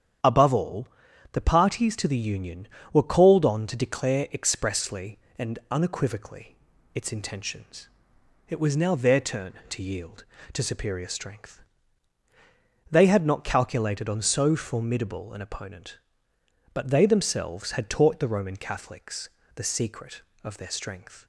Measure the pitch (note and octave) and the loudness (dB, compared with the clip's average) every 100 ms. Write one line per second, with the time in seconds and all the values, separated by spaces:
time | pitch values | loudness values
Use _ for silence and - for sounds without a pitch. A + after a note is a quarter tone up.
0 | _ _ C3+ B2 C#3 A#2+ D2+ F#2 B2+ _ | _ _ 2 6 4 4 -2 -8 -12 _
1 | _ _ - B2+ - E3 G3 - A#3 - | _ _ -8 -2 4 4 4 2 -2 0
2 | D#3+ B2+ G#2+ G2 F2+ E2 F#2 - - D3+ | -2 -2 -2 -4 -6 -10 -16 -20 2 2
3 | - - F#3 G3 C#3+ G#2+ A2 A#2 B2+ - | 4 8 8 8 4 0 -6 -4 -6 -2
4 | C3 C3+ C#3+ - - - A2+ G2 - G2 | -2 0 -2 -4 -4 -2 -2 -4 -6 -8
5 | G2 G#2+ _ - A#2 A#2 _ C3+ F3 - | -10 -16 _ -8 -6 -6 _ -2 -2 -2
6 | C3 G#2 - G2 - _ _ _ _ C3 | -4 -4 -12 -20 -20 _ _ _ _ -10
7 | - A2 G#2 G2+ - G2+ - - - _ | -8 -10 -10 -8 -10 -12 -18 -20 -20 _
8 | _ _ _ _ _ D#3+ D#3 C#3+ F3 D#3+ | _ _ _ _ _ -2 0 2 2 4
9 | B2 C3+ - A2 F#2 - - - F#2+ F#2+ | 4 4 2 -8 -10 -14 -14 -10 -6 -6
10 | E2 - - - - - - A2 G#2+ F#2 | -8 -18 -20 -20 -10 -6 -4 -4 -4 -6
11 | F2+ - G2+ G#2 - - _ _ _ _ | -6 -10 -10 -16 -20 -20 _ _ _ _
12 | _ _ _ _ _ _ _ _ _ D#3+ | _ _ _ _ _ _ _ _ _ 6
13 | F#3 G3+ D3+ C#3+ - C3 B2 B2 A2 G2+ | 6 6 4 0 2 2 2 -2 -2 -2
14 | A2+ G#2+ G#2 - C#3+ D#3 - A#2+ A#2 A#2+ | -4 -2 -2 2 2 0 -2 -4 -2 -2
15 | G#2+ F2 G2 G#2+ G2+ - G2 F#2 - - | -4 -8 -10 -12 -12 -12 -12 -16 -20 -20
16 | _ _ _ _ _ _ _ C3 C3 C#3 | _ _ _ _ _ _ _ -10 0 4
17 | G3+ G#3+ - G#2+ E2 E2+ - - G#2+ - | 6 4 2 -4 -6 -8 -8 -8 -6 2
18 | D3+ - B2+ G#2 F#2+ F#2 - G2 - - | 2 2 -4 -4 -6 -10 -10 -10 -10 -20
19 | - - - _ _ - - - A2+ - | -14 -14 -14 _ _ -8 -6 -4 -4 -6
20 | - - _ _ A2 G2 F#2 - - F#2 | -18 -18 _ _ -14 -12 -10 -10 -10 -14
21 | G2 - | -18 -20